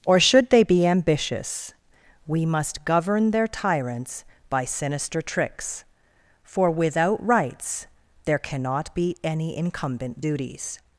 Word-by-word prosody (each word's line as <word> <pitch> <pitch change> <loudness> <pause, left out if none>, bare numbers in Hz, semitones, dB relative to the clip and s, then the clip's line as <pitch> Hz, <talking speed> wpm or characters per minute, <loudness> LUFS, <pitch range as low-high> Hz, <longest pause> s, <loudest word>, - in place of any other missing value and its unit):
Or 185 0 +7
should 255 +8 +8
they 240 -2 +9
be 180 -4 +4
ambitious, 170 -5 0 0.5
we 160 +1 -1
must 155 -2 -2
govern 205 +7 +2
their 225 0 +2
tyrants 130 - -3 0.3
by 135 -2 0
sinister 145 +4 -3
tricks, - - -4 0.6
for 185 -4 +1
without 165 +5 +1
rights 225 - 0 0.4
there 150 -2 +2
cannot 135 +1 -5
be 175 -1 -1
any 160 0 -3
incumbent 140 -7 -5
duties. 145 -4 -5
160 Hz, 120 wpm, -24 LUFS, 145-185 Hz, 0.6 s, they